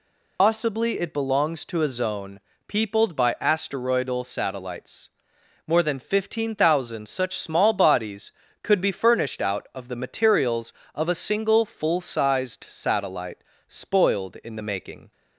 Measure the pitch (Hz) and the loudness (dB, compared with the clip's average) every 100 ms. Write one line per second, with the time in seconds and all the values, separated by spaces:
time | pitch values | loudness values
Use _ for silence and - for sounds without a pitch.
0 | _ _ _ - 202 220 226 208 233 220 | _ _ _ 2 2 4 -2 0 0 0
1 | 165 147 135 135 151 165 - 170 151 120 | -2 -2 0 2 0 -4 -4 0 0 0
2 | 113 104 98 98 _ _ - 208 220 220 | -2 -2 -8 -14 _ _ -4 -2 0 2
3 | 220 143 120 - 139 160 - 135 127 127 | 2 2 0 2 0 0 -2 -4 0 0
4 | 127 123 123 - 101 98 92 87 - - | 0 -4 -4 -4 -2 -4 -6 -8 -8 -8
5 | - _ _ _ _ _ - 170 151 135 | -10 _ _ _ _ _ 0 2 2 -4
6 | - 196 190 226 226 220 180 151 120 113 | -2 -2 -2 -4 -4 2 4 4 0 -8
7 | 107 - 185 - - 160 208 190 165 135 | -8 -4 -2 -2 0 2 2 4 4 4
8 | 110 101 - _ _ _ - 202 190 - | 0 -8 -14 _ _ _ 0 2 2 2
9 | 226 226 139 - 101 101 - 131 120 120 | 2 2 -2 -2 -2 -2 -6 -14 -8 -8
10 | 127 - 220 190 127 117 117 _ - - | -6 0 2 4 2 -2 -4 _ -14 -4
11 | 160 170 - 214 220 220 214 - 156 175 | -2 0 0 0 2 2 2 -2 -2 0
12 | - - 139 135 131 - - - 131 107 | -2 0 2 0 -2 -6 -6 -4 0 0
13 | 95 92 90 - _ _ _ - - 196 | -2 -8 -8 -12 _ _ _ -10 0 4
14 | 156 107 95 - 117 110 104 98 - 85 | 4 2 -4 -10 -10 -6 -4 -6 -8 -14
15 | 95 _ _ | -18 _ _